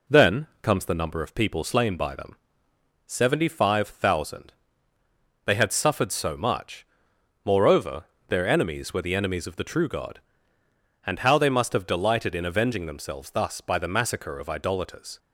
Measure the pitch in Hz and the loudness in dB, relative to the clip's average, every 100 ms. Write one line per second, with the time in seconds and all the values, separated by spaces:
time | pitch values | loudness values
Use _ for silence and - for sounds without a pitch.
0 | _ 147 101 113 156 _ - 95 - 85 | _ 8 8 4 -6 _ 0 0 0 -2
1 | 80 80 76 - 104 82 78 123 117 85 | -2 -4 -6 -2 -2 -2 0 0 0 -2
2 | 73 67 - - _ _ _ _ _ _ | -4 -6 -14 -18 _ _ _ _ _ _
3 | _ - 127 151 160 - 101 107 101 - | _ 0 2 2 -2 2 2 2 0 0
4 | 101 82 73 - - _ _ _ _ _ | 2 2 -2 -12 -18 _ _ _ _ _
5 | _ _ _ _ - 101 107 - 151 - | _ _ _ _ -2 2 2 2 0 0
6 | 107 - 87 73 110 - - - _ _ | -4 -2 -4 -2 -2 -2 -6 -20 _ _
7 | _ _ _ _ 104 98 113 175 101 67 | _ _ _ _ 0 4 6 4 2 -10
8 | - _ _ 92 92 160 101 71 69 92 | -14 _ _ -2 2 0 0 -4 -6 -4
9 | 85 92 101 90 90 90 - 156 165 73 | -2 -2 -2 -4 -6 -8 -4 -2 -2 -4
10 | 64 - _ _ _ _ _ _ _ _ | -8 -14 _ _ _ _ _ _ _ _
11 | - 92 123 151 147 123 117 120 92 90 | -8 0 4 4 4 2 0 -2 -2 0
12 | 101 117 104 85 87 87 123 110 82 71 | 2 0 -2 -4 -2 0 0 -2 -8 -10
13 | - 69 67 110 98 - - 90 85 101 | -10 -10 -6 -4 -4 -6 -4 -2 0 -2
14 | 120 - - 69 73 78 90 95 82 - | -2 -6 -8 -10 -8 -4 -2 -2 -6 -10
15 | - - _ | -18 -18 _